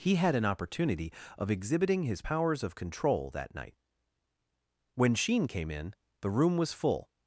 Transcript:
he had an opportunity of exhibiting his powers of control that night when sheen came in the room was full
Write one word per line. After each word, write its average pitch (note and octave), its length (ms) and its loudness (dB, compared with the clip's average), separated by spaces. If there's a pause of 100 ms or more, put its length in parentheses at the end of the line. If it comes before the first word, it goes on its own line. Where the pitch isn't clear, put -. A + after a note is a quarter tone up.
he F#3+ 140 4
had E3+ 200 4
an A2+ 100 2
opportunity F#2+ 680 -2 (240)
of G2 140 -2
exhibiting E3+ 540 0
his G#2+ 180 -2
powers D#3+ 420 0
of F#2+ 140 -4
control E2+ 560 0
that C2+ 240 -8
night A1 180 -10 (1200)
when A#2+ 220 2
sheen A3 320 0
came D#2+ 240 -4
in D#2 240 -8 (260)
the G2+ 80 -2
room D3+ 260 4
was E3+ 160 0
full - 380 -2 (160)